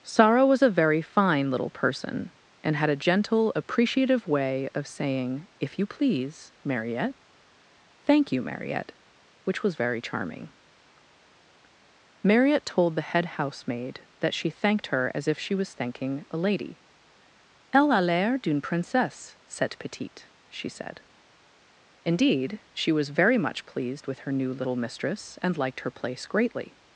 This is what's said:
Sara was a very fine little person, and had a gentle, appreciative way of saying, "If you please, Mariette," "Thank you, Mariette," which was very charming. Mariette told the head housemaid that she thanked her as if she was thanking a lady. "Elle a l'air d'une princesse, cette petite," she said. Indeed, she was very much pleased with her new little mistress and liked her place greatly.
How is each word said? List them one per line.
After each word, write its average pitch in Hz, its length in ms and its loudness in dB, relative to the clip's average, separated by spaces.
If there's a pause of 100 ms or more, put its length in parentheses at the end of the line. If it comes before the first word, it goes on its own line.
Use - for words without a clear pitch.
Sara 233 440 6
was 269 160 4
a 262 60 6
very 160 320 4
fine 156 500 2
little 123 180 -2
person, - 640 -4 (320)
and 156 120 0
had 147 140 0
a 147 60 2
gentle, 208 600 2
appreciative 240 720 0
way 135 460 0
of 143 140 -4
saying, 135 600 -4 (120)
"If - 180 -6
you 196 80 0
please, 156 680 -4 (100)
Mariette," 127 500 -2 (880)
"Thank 294 280 4
you, 127 100 0
Mariette," - 520 -6 (500)
which - 180 -4
was 185 140 0
very 120 260 -2
charming. - 520 -8 (1700)
Mariette 254 420 4
told 170 300 2
the 156 180 -6
head 170 240 0
housemaid 131 640 -6 (200)
that 160 120 0
she - 160 -4
thanked 208 380 0
her 131 260 0
as 147 140 -4
if 156 100 0
she - 160 -6
was 190 220 -4
thanking 131 560 -6
a 160 60 -6
lady. 180 440 -2 (920)
"Elle 285 200 6
a 208 100 6
l'air 180 380 2
d'une 147 220 0
princesse, - 840 -2
cette - 320 -4
petite," - 520 -12 (200)
she - 200 -10
said. - 320 -14 (1040)
Indeed, 175 540 2 (140)
she - 180 -2
was 151 180 0
very 190 280 4
much 151 300 -2
pleased 135 400 -6
with 135 120 -8
her - 120 -6
new 131 200 0
little 127 240 -4
mistress 123 680 -6
and 180 160 0
liked 131 220 -4
her 123 100 -4
place - 340 -8
greatly. - 500 -2 (200)